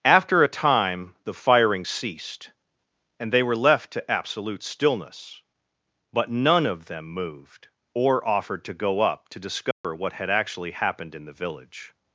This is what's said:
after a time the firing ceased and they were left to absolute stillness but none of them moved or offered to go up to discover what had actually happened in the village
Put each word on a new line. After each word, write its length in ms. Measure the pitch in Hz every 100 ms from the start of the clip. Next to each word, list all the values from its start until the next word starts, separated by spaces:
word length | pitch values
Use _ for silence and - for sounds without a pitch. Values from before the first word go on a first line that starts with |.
after 380 | 131 175 - 180
a 60 | 143
time 680 | - 151 123 95 90 90 _
the 100 | -
firing 540 | 95 - 120 113 95 90
ceased 640 | - 117 82 - - - _ _ _ _ _ _ _
and 140 | 113
they 100 | 123
were 140 | 123 113
left 360 | 135 143 -
to 200 | 117 -
absolute 500 | 104 - - 104 98
stillness 760 | - - 147 117 76 - - - _ _ _ _ _ _ _
but 180 | 113 117
none 360 | 120 139 170 131
of 200 | 87 82
them 200 | 80 80
moved 640 | 87 87 71 69 - - _ _
or 320 | 120 131 131 113
offered 380 | 101 - 92 -
to 80 |
go 260 | 87 101 95
up 300 | 104 73 _
to 100 | 104
discover 560 | 95 - - - 87 80
what 160 | 92
had 180 | - 92
actually 420 | 104 104 - 87
happened 440 | - 101 - 82 78
in 80 |
the 80 | 76
village 640 | 71 87 73 64 - - _ _